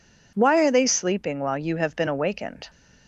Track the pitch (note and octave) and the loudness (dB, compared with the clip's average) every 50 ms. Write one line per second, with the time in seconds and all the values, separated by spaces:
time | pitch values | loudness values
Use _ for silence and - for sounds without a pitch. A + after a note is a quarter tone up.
0 | _ _ _ _ _ _ _ G3+ A3+ C4 D#4 E4 D#4 C#4+ B3 B3+ C4 B3 - - | _ _ _ _ _ _ _ 2 4 4 4 4 4 4 4 2 2 2 0 0
1 | - F3+ G3 G3 - E3 C#3+ C#3 C#3 C#3 C3+ C#3+ D3+ D#3+ E3 E3 E3 D#3 - - | 0 -2 -2 -2 -4 -6 -4 -4 -4 -4 -4 -2 -4 -4 -2 -2 -2 -4 -2 -2
2 | E3 D#3 D3 C#3 D3 - - - - - - - - - _ _ _ _ _ _ | -2 -2 -2 -2 -2 -4 -4 -6 -10 -12 -12 -14 -20 -20 _ _ _ _ _ _
3 | _ | _